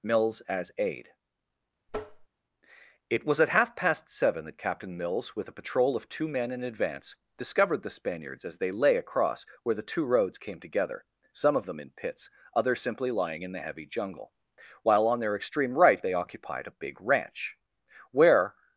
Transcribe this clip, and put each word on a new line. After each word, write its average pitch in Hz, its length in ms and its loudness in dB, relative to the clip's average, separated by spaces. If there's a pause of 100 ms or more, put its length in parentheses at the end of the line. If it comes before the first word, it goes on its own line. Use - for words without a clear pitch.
Mills, 113 380 2
as 92 360 -4
aide. 80 320 -4 (2000)
It 117 160 -2
was 147 140 2
at 156 100 4
half 226 260 0
past - 340 -4
seven 82 360 0
that 78 120 -14
Captain 90 400 -6
Mills, 87 380 -4
with 101 120 -6
a - 100 -16
patrol 131 380 0
of - 140 -8
two 156 180 -4
men 127 240 -4
in 123 100 -8
advance, 101 540 -6 (220)
discovered 160 460 2
the 101 60 -6
Spaniards 78 540 -8
as 87 140 -10
they 92 140 -2
lay 110 260 4
across 82 480 -2 (180)
where 117 120 2
the 104 60 -6
two - 220 -4
roads 120 340 2
came 87 220 -12
together, 92 460 -4 (260)
some 147 220 2
of 104 120 -2
them 85 140 -8
in 71 120 -12
pits, - 380 -8 (260)
others 117 240 2
simply 127 320 -2
lying 85 300 -2
in 92 100 -8
the 92 80 -8
heavy 76 260 -10
jungle, 95 460 -8 (520)
while 107 240 6
on 120 120 2
their 107 160 0
extreme 127 420 -2
right 143 240 8
they 92 120 -2
occupied 82 540 -6
a - 40 -12
big 71 300 -12
ranch. - 560 -2 (540)
Where 127 440 6 (220)